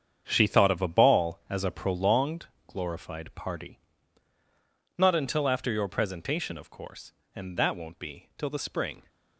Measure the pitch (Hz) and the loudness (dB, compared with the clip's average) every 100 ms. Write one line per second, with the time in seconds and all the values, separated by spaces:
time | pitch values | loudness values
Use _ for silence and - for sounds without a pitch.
0 | _ _ - - 107 117 98 87 90 85 | _ _ -6 0 4 6 6 4 2 6
1 | 127 107 85 - _ 101 92 - 98 90 | 6 6 2 -6 _ -2 -2 -2 -2 0
2 | 98 120 143 165 - _ - 98 90 85 | 2 2 0 -6 -12 _ -10 -4 -4 -4
3 | - 80 82 - 95 85 80 - _ _ | -8 -10 -10 -8 -6 -6 -10 -16 _ _
4 | _ _ _ _ _ _ _ _ _ - | _ _ _ _ _ _ _ _ _ 2
5 | 190 170 139 156 143 131 131 107 101 - | 2 4 0 0 0 0 0 -2 -2 0
6 | 104 90 104 160 - 80 - - 87 - | -2 -2 -6 -6 -6 -10 -14 -14 -14 -14
7 | - _ _ 110 92 90 156 98 82 - | -20 _ _ -12 -6 -2 -2 -2 -10 -10
8 | 80 71 _ - 143 143 - 175 92 55 | -12 -12 _ -8 -6 -6 -6 -6 -6 -8
9 | _ _ _ | _ _ _